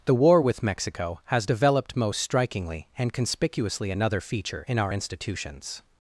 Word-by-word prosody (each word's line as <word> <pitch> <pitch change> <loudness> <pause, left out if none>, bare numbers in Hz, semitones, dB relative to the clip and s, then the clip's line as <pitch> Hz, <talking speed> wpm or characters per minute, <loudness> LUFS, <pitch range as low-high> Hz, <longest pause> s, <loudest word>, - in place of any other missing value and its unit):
The 135 - +5
war 165 +7 +8
with 125 -5 0
Mexico 85 -5 -3
has 120 -5 +1
developed 135 +3 +3
most 110 -5 0
strikingly 90 - -2
and 120 -2 -1
conspicuously 115 - -2
another 105 -1 0
feature 110 -3 -6
in 125 -3 -1
our 100 -2 0
institutions. 70 -7 -7
110 Hz, 150 wpm, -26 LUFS, 95-125 Hz, -, war